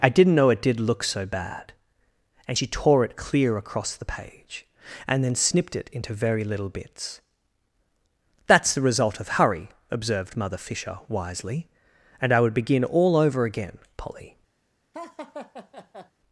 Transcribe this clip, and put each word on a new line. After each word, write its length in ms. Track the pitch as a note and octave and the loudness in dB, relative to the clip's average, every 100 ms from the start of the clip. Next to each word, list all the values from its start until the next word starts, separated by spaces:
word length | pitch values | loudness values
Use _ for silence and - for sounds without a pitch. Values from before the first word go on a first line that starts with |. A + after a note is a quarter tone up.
"I 80 | C3 | 4
didn't 260 | D3+ F#3 | 6 6
know 140 | D#3+ C3+ | 6 4
it 120 | G#2+ | 4
did 180 | C3 A#2 | 0 0
look 240 | A2+ A2+ | -2 -2
so 220 | - G#2 | -4 -6
bad" 480 | G2 F#2+ F2+ - - _ _ _ _ _ _ _ - | -6 -8 -8 -12 -16 _ _ _ _ _ _ _ -6
And 100 | |
she 120 | B2 B2+ | -4 -4
tore 360 | - D#3 C#3 | 2 4 6
it 140 | A2+ | 4
clear 420 | - - C#3+ B2+ G#2+ | -4 -2 2 2 0
across 400 | - A2 - - | -4 -6 -6 -8
the 80 | |
page, 640 | - - G2+ - _ - _ _ - - - | -8 -8 -12 -20 _ -18 _ _ -20 -14 -2
and 180 | C3+ | 0
then 100 | B2+ | 0
snipped 400 | A#2+ - F3 E3+ | 0 2 2 0
it 140 | G#2+ - | -8 -8
into 220 | B2+ - | -10 -8
very 320 | G#2 A2+ A2 | -2 0 0
little 240 | G#2 G2+ G2 | -2 -4 -6
bits. 520 | F#2 - - - - _ _ _ _ _ _ _ _ _ _ _ _ - | -10 -14 -14 -14 -14 _ _ _ _ _ _ _ _ _ _ _ _ 4
"That's 280 | F3+ - | 4 4
the 60 | - | 0
result 380 | C3 A#2 A2 - | 2 2 0 -2
of 100 | G#2+ | -6
hurry," 400 | - C#3 E2+ - _ _ | 2 2 2 -10 _ _
observed 460 | A#2+ A2 G2+ F2+ A#2 | -6 -2 -4 -4 -6
Mother 200 | G2 F#2 | -6 -6
Fisher, 420 | - G#2+ - F#2 - | -8 -10 -8 -12 -6
wisely, 600 | G#2+ F2 F2+ F#2+ C#3+ - _ _ _ _ _ | -6 -6 -8 -8 -8 -8 _ _ _ _ _
"and 120 | B2+ | 2
I 80 | A#2+ | 4
would 120 | A#2 | 4
begin 300 | A2+ A2+ C3+ | 0 2 0
all 340 | B2 E3 F3+ E3 | 2 2 4 4
over 280 | D#3 C3 | 2 2
again, 340 | A#2 G#2+ F2+ - _ - | -4 -4 -10 -14 _ -14
Polly." 400 | - - - _ _ _ _ _ _ D#4 E4+ - C#4+ D4 A#3 - G3 - - G3+ F3 _ _ | -14 -14 -18 _ _ _ _ _ _ -18 -16 -16 -16 -16 -16 -18 -20 -20 -20 -20 -20 _ _